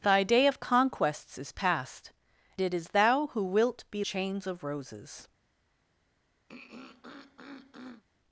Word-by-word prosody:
Thy 195 -1 +5
day 235 +7 +5
of 275 - 0
conquests 245 - 0
is - - -11
past, - - -3 0.5
it 185 -1 -1
is 170 -1 -5
thou 245 +9 +4
who 215 -8 -4
wilt 220 +6 0
be 205 0 -4
chains 195 -1 -5
of 180 -1 -7
roses. 140 -7 -10
195 Hz, 110 wpm, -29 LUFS, 180-240 Hz, 0.5 s, Thy